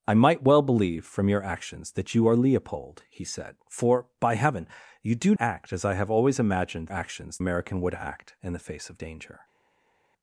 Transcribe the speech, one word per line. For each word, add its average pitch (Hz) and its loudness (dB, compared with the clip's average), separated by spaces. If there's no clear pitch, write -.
"I 104 4
might 139 4
well 143 6
believe 101 0
from 98 0
your 101 2
actions 82 -10
that - -6
you 113 6
are 113 6
Leopold," 117 0
he - -14
said; - -12
"for, 123 2
by 117 2
Heaven, 107 0
you 110 0
do 180 4
act - -4
as 92 -6
I 98 0
have 98 -2
always 123 2
imagined 90 -2
actions - -10
American 90 -4
would 87 -4
act - -14
in 90 -8
the 87 -10
face - -14
of 80 -20
danger. - -16